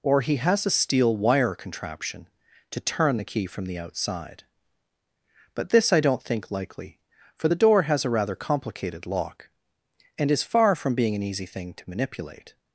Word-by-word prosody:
"Or 140 -1 +4
he 145 +2 0
has 180 - +1
a 200 - +1
steel 125 -8 +4
wire 120 +4 +3
contraption - - -9 0.4
to - - -5
turn 150 -7 +1
the 105 - -5
key 105 -3 -4
from 95 +1 -9
the 90 -1 -6
outside. 85 -1 -6 1.1
But - - -5
this 230 -3 +6
I 165 - +7
don't 135 -5 +2
think 115 -3 -5
likely, 95 -2 -9 0.4
for 160 - +1
the 170 +2 +3
door 215 -1 +6
has 145 -2 +1
a 130 - -1
rather 105 -4 -1
complicated 110 - -5
lock, - - -6 0.7
and 150 -1 +1
is 145 - +3
far 225 -4 +4
from 140 -6 -2
being 115 -3 +1
an 100 - -3
easy 100 -1 -5
thing 90 -1 -10
to - - -19
manipulate." 125 +9 -7
125 Hz, 180 wpm, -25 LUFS, 100-150 Hz, 1.1 s, I